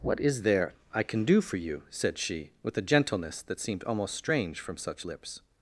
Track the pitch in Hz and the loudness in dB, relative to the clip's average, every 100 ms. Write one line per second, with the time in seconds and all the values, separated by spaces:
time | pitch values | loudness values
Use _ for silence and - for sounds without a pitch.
0 | 123 - 143 131 104 98 87 - _ 113 | 0 2 2 2 4 4 2 -6 _ -2
1 | - 113 110 208 - 95 82 73 - - | 0 0 6 4 4 -4 -4 -6 -8 -2
2 | 98 80 - 85 73 _ 113 110 95 147 | -2 0 -4 -6 -8 _ -4 -4 4 4
3 | 139 98 80 - - - - 98 - 107 | 4 -2 -4 -10 -8 -6 -4 -4 -2 -2
4 | 98 - - 156 90 73 - 85 - 76 | -2 -4 0 0 0 -6 -10 -8 -8 -8
5 | 87 78 - - _ _ | -8 -10 -12 -16 _ _